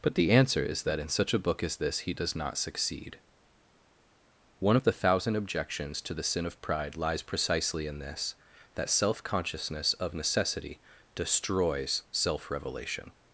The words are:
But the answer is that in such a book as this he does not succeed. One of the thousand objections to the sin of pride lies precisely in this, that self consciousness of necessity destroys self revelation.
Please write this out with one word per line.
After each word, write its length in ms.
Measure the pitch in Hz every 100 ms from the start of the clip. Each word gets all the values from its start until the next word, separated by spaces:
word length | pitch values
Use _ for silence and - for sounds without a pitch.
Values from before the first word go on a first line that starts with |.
But 140 | -
the 160 | - 85
answer 320 | 120 131 76
is 200 | 67 78
that 160 | - 76
in 100 | 76
such 240 | - 101
a 60 | 113
book 240 | 87 80
as 140 | 85 -
this 220 | 76 -
he 140 | -
does 220 | - 85
not 220 | 82 71 -
succeed. 600 | - - - - - - _ _ _ _ _ _ _ _ _ _ _ _ _ _
One 180 | 98
of 100 | 123
the 80 | 117
thousand 420 | - 92 92 113
objections 680 | 107 101 85 - - 71 73
to 120 | -
the 80 | 80
sin 240 | - 87 85
of 140 | -
pride 360 | - 78 73 78
lies 260 | 80 82
precisely 680 | - 85 - 82 - 80 76
in 100 | 73
this, 360 | 71 76 - - - - - -
that 140 | -
self 320 | - 101 110
consciousness 720 | - 95 85 85 - 76 -
of 200 | - 87
necessity 680 | 78 78 - 98 - 78 78 - - _
destroys 880 | - 82 - - 92 87 69 67 - -
self 400 | - 87 76 -
revelation. 640 | 71 65 64 - - - _ _